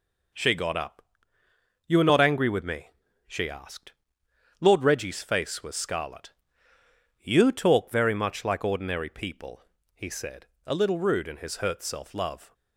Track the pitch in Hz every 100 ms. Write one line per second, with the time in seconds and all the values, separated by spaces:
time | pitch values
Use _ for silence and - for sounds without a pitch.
0 | _ _ _ - 131 95 85 82 71 _
1 | _ _ _ _ _ _ _ _ - 165
2 | 156 147 143 143 127 98 85 76 - _
3 | _ _ _ - 80 69 67 - - _
4 | _ _ _ _ _ _ 180 185 135 147
5 | 101 - - 104 78 - 78 - - 85
6 | 71 65 - _ _ _ _ _ _ _
7 | _ _ - 127 254 254 185 127 - 117
8 | 117 104 104 - 107 98 104 98 92 87
9 | 78 - 95 - 67 60 _ _ _ _
10 | 92 - - 65 _ _ - 156 202 170
11 | 190 113 80 71 82 - 101 85 - 76
12 | 67 101 87 67 - _ _